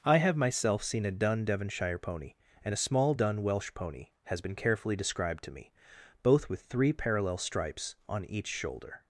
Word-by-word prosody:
I 150 +1 +8
have 180 +2 +5
myself 120 -6 +2
seen 110 -3 -1
a 100 - 0
dun 110 +3 +1
Devonshire 100 -4 -1
pony, 85 -7 -8 0.3
and 105 - -1
a 100 - -2
small 135 +3 +4
dun 105 -6 +1
Welsh 100 0 -1
pony - - -9
has - - -4
been 95 +1 -7
carefully 110 0 +1
described 85 -4 -2
to - - -10
me, - - -16 0.5
both 140 +4 +6
with 95 - -4
three 135 +4 +2
parallel 105 -10 0
stripes - - -3
on 105 -3 -5
each 105 -1 -6
shoulder. - - -6
105 Hz, 185 wpm, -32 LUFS, 100-125 Hz, 0.5 s, I